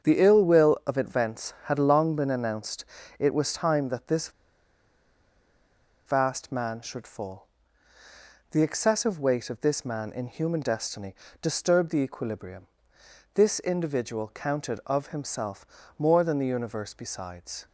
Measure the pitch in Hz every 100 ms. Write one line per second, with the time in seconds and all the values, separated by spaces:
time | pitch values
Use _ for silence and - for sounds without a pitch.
0 | - 107 190 214 180 165 151 - - 131
1 | - 127 113 113 - - - 143 143 147
2 | 160 151 139 127 117 107 - - - -
3 | - - 143 151 139 - 170 151 135 120
4 | - 160 - _ _ _ _ _ _ _
5 | _ _ _ _ _ _ _ _ _ _
6 | _ 135 131 127 - 127 117 113 - 127
7 | - - 98 95 _ _ _ _ _ _
8 | - - - _ _ 156 156 - 220 214
9 | 233 170 135 123 - 117 151 147 127 113
10 | 107 - 123 - 160 165 135 113 - 110
11 | 98 - - - 165 - - 175 170 156
12 | 135 - 117 104 92 92 - _ _ _
13 | - - _ - 208 - - 180 165 139
14 | 113 113 107 - 147 147 143 107 - 143
15 | 143 151 139 - 107 98 - - - -
16 | 151 170 165 147 131 123 117 107 104 -
17 | 120 - 92 90 - - -